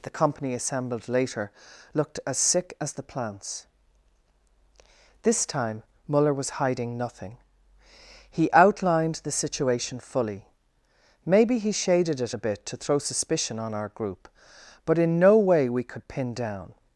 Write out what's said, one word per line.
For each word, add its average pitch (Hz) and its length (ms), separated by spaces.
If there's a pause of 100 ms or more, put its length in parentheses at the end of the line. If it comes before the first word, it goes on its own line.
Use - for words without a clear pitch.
The 135 60
company 147 440
assembled 123 540
later 123 440 (420)
looked 147 320
as 135 120
sick - 420
as - 140
the - 100
plants. - 640 (1600)
This 226 220
time, 113 380 (240)
Muller 147 260
was 135 180
hiding 123 460
nothing. 117 400 (920)
He 160 220
outlined 165 640
the - 140
situation 127 680
fully; 110 460 (800)
maybe 220 340
he 208 120
shaded 175 500
it 120 140
a 120 60
bit 104 280
to 120 100
throw 143 220
suspicion 139 600
on 110 160
our 104 140
group, 101 400 (560)
but 160 140
in 170 200
no 196 180
way 175 320
we 123 140
could - 260
pin 123 260
down. 107 400 (200)